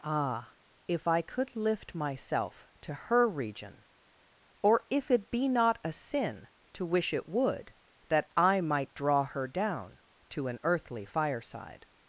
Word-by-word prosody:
Ah, 140 -6 -2 0.3
if 170 -1 -2
I 165 0 +4
could 255 +9 -4
lift 220 -2 -1
myself 145 -5 -2
to 150 - -8
her 240 +11 +4
region! 130 - -7 0.8
Or 220 +3 +5
if 275 0 0
it 225 -4 +3
be 250 +3 +1
not 230 -2 +4
a 160 - -3
sin 285 - -2 0.3
to 185 - -4
wish 175 0 +2
it - - -2
would 245 +10 -1 0.3
that 155 -2 +2
I 190 +2 +6
might 145 -4 -1
draw 140 0 +3
her 135 0 -4
down 175 - -3 0.3
to 140 -3 -4
an 120 -1 -6
earthly 150 - -1
fireside!" 140 0 -3
165 Hz, 150 wpm, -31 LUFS, 140-220 Hz, 0.8 s, I